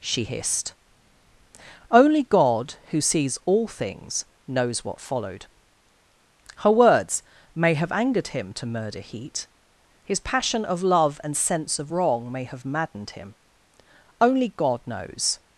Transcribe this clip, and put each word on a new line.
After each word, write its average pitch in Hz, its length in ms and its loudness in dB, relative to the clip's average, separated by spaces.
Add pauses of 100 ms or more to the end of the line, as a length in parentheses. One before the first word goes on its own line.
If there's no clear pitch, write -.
she - 220 -4
hissed. - 500 -4 (1160)
Only 285 340 8
God, 135 520 2 (140)
who 160 100 0
sees 143 460 0
all 208 220 2
things, - 580 -8 (220)
knows 123 360 -2
what 101 160 -8
followed. 104 460 -8 (1120)
Her 208 140 4
words, 214 520 4 (300)
may 165 220 2
have 165 160 -2
angered 226 360 -2
him 104 260 -8
to - 120 -10
murder 110 340 -8
heat; - 460 -12 (580)
his 196 160 -4
passion 233 460 -4
of 180 160 -4
love 165 420 2
and 147 140 -4
sense 156 400 -2
of 151 160 -8
wrong 127 400 0
may 131 140 -8
have 123 200 -14
maddened 139 440 -6
him 104 260 -16 (840)
only 254 340 4
God 127 300 0
knows. - 540 -6 (180)